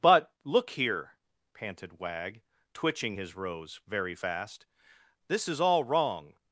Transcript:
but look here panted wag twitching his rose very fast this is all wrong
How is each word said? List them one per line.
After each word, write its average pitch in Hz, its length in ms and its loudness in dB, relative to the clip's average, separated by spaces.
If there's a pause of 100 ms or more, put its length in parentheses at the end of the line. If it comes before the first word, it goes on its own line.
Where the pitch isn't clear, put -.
but 170 320 8 (100)
look 180 280 0
here 107 460 -2 (360)
panted 90 460 -12
wag 90 420 -8 (320)
twitching 123 440 -4
his 92 200 -10
rose 85 500 -10
very 92 300 -4
fast 90 520 -8 (640)
this 196 200 -4
is 147 120 -4
all 175 240 4
wrong 117 520 -2 (160)